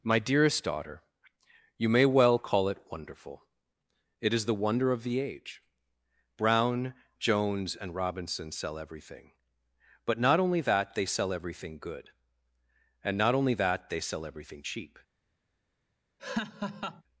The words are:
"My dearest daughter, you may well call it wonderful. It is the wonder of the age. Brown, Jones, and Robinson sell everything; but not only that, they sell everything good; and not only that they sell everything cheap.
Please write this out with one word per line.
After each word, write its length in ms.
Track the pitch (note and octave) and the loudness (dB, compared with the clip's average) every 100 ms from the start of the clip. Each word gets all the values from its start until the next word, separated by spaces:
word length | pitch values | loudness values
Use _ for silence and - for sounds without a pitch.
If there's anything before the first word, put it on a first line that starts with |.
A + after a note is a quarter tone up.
"My 140 | A2+ A2+ | 4 2
dearest 460 | A2 C#3+ D3+ - | 4 4 4 2
daughter, 400 | - D2+ D#2 D2 _ _ _ _ _ _ _ _ | -4 -6 -8 -14 _ _ _ _ _ _ _ _
you 100 | A2+ | 2
may 200 | A#2 C#3 | 4 6
well 320 | C3+ B2 A#2+ | 6 6 4
call 300 | - G2+ G2 | 2 0 0
it 220 | G2+ _ | -4 _
wonderful. 540 | F2+ D2+ - C#2+ C#2+ _ _ _ _ _ _ _ _ | -12 -12 -16 -16 -18 _ _ _ _ _ _ _ _
It 140 | A2 | -2
is 140 | A#2 A2 | 0 0
the 120 | G#2 | 0
wonder 320 | G#2+ A#2 C3 | 0 2 0
of 120 | B2 | 0
the 160 | A#2+ B2 | -2 -4
age. 420 | C3+ D2+ - - _ _ _ _ _ _ _ - | -4 -10 -16 -20 _ _ _ _ _ _ _ 0
Brown, 580 | G#2+ A2+ A#2+ B2 B2+ - _ _ | 4 4 4 0 -4 -10 _ _
Jones, 560 | - G#2 G#2 G2 F#2 | 2 2 2 0 -4
and 180 | - G2 | -8 -8
Robinson 580 | E2+ F#2 F2 E2+ - D#2+ | -4 -4 -4 -8 -8 -8
sell 280 | - D#2+ D#2 | -8 -8 -8
everything; 540 | D#2 D#2+ - C2 - _ _ _ _ _ _ _ | -10 -14 -14 -20 -20 _ _ _ _ _ _ _
but 120 | - A2+ | -4 2
not 220 | B2+ E3 | 4 4
only 200 | F#3 F3 | 4 0
that, 360 | C3 G2 G2 | 2 2 2
they 100 | - | -4
sell 260 | F#2+ - F#2+ | -4 -2 -2
everything 460 | F2+ E2+ E2 E2+ D#2 | -2 -6 -10 -12 -10
good; 320 | E2+ D2+ - _ _ _ _ _ _ _ _ _ | -10 -12 -16 _ _ _ _ _ _ _ _ _
and 120 | G2+ | -4
not 200 | G2 G#2+ | 2 2
only 180 | C3 C3+ | 2 0
that 380 | A2 F#2+ F#2 - | 2 0 0 -4
they 80 | E2 | -8
sell 260 | - D#2+ | -6 -8
everything 380 | D#2 D#2 D2+ D2 | -8 -12 -16 -14
cheap. 340 | - A#2 D#2+ - _ _ _ _ _ _ _ _ _ _ _ _ - A3+ G#3+ - G3+ - F#3 - _ _ | -10 -10 -12 -20 _ _ _ _ _ _ _ _ _ _ _ _ -8 -6 -6 -8 -10 -8 -12 -12 _ _